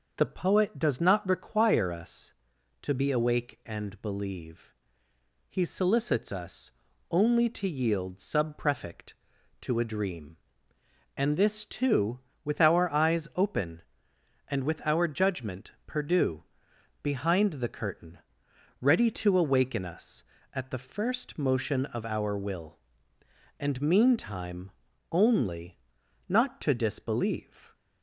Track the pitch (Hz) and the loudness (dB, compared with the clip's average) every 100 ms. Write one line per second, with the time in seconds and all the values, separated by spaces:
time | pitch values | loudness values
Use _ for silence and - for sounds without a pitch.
0 | _ - 135 - 185 208 208 135 156 131 | _ -2 -2 0 2 2 2 0 0 2
1 | 170 208 185 185 - 214 220 139 92 85 | 2 2 2 -4 -2 0 4 2 0 -4
2 | 87 - - _ _ _ _ _ - 127 | -8 -10 -12 _ _ _ _ _ -4 0
3 | 139 127 120 120 120 - - 107 104 95 | 0 2 2 0 -2 -20 -8 -6 -6 -6
4 | 107 101 98 95 80 80 - _ _ _ | -4 -2 -4 -4 -10 -16 -20 _ _ _
5 | _ _ _ _ _ - 175 - 180 226 | _ _ _ _ _ -2 -2 0 2 2
6 | - 120 - 95 87 - - _ _ _ | 2 0 0 -6 -6 -8 -8 _ _ _
7 | _ 170 226 233 240 - 190 139 120 101 | _ 2 4 4 2 0 -4 0 0 0
8 | 92 92 - 151 156 143 151 139 87 - | -2 -6 -2 0 -2 -2 -2 -2 -8 -12
9 | - - _ _ _ _ - 117 117 107 | -20 -20 _ _ _ _ -2 -2 0 -2
10 | 101 85 76 80 _ _ _ _ _ _ | -2 -4 -12 -18 _ _ _ _ _ _
11 | _ - 143 151 208 - - - 262 147 | _ -2 0 2 2 0 -8 -2 2 2
12 | 104 123 _ _ 147 151 160 170 180 147 | 2 -4 _ _ -6 2 4 4 2 2
13 | 160 165 - - 202 - 87 82 _ _ | 2 0 -2 -2 0 0 -4 -8 _ _
14 | _ _ _ _ - 139 135 156 156 156 | _ _ _ _ -4 -2 -2 -2 0 0
15 | 170 139 190 185 113 92 - _ - 151 | 0 2 0 0 -6 -8 -12 _ -6 -4
16 | 147 180 113 78 _ _ _ _ _ _ | 0 2 2 -2 _ _ _ _ _ _
17 | 147 135 160 185 208 147 120 - 107 - | -4 -2 0 2 2 0 -4 -2 -6 -6
18 | 82 87 _ _ _ _ _ _ 131 175 | -14 -16 _ _ _ _ _ _ 0 2
19 | 233 - 208 185 156 131 131 101 92 82 | 2 2 2 2 2 2 2 -2 -4 -8
20 | - - _ _ _ 135 127 127 - - | -10 -12 _ _ _ -8 -6 -8 -8 -4
21 | 233 247 - - 135 131 - 131 135 117 | -2 -4 -6 -2 0 0 0 -2 -2 -4
22 | 110 107 104 101 101 90 80 _ _ _ | -4 -2 0 -2 -4 -6 -8 _ _ _
23 | _ _ _ _ _ _ 143 127 147 185 | _ _ _ _ _ _ -4 -2 2 4
24 | 247 226 - 98 90 90 95 _ _ _ | 6 2 -2 -6 -6 -6 -10 _ _ _
25 | _ - 220 220 104 85 87 _ _ _ | _ 2 4 4 0 -4 -10 _ _ _
26 | _ _ - 196 269 - - 120 110 - | _ _ 0 0 0 -2 -2 0 0 -2
27 | - 110 202 123 - - - _ _ _ | -2 0 0 -4 -8 -20 -20 _ _ _